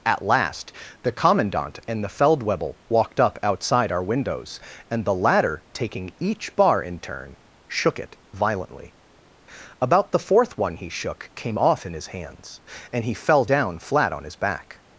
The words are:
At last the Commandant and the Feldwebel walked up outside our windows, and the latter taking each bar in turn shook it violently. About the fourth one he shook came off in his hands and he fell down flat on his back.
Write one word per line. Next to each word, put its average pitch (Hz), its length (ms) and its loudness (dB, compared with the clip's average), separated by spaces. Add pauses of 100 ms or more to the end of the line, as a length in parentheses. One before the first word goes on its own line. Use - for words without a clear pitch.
At 113 200 0
last 101 500 0 (300)
the 123 80 0
Commandant 104 760 0
and 110 160 -4
the 98 60 -4
Feldwebel 104 720 2 (100)
walked 113 300 2
up 117 240 4
outside 104 480 0
our 90 120 0
windows, 92 560 -4 (300)
and 113 160 -4
the 101 80 2
latter 92 500 2 (100)
taking 95 440 -6
each - 380 -4
bar 160 260 4
in 87 180 -8
turn 67 380 -12 (300)
shook - 320 -2
it - 180 -12 (160)
violently. 98 600 -4 (840)
About 170 320 2
the 180 60 2
fourth 226 400 4
one 87 200 -2
he 87 120 -10
shook - 460 -8
came 110 240 -6
off 147 260 2
in 90 80 -8
his 76 140 -8
hands - 540 -14 (300)
and 120 140 -2
he 117 80 -2
fell 139 320 4
down 110 360 0
flat 127 340 0
on 73 100 -8
his 76 140 -14
back. - 460 -4 (140)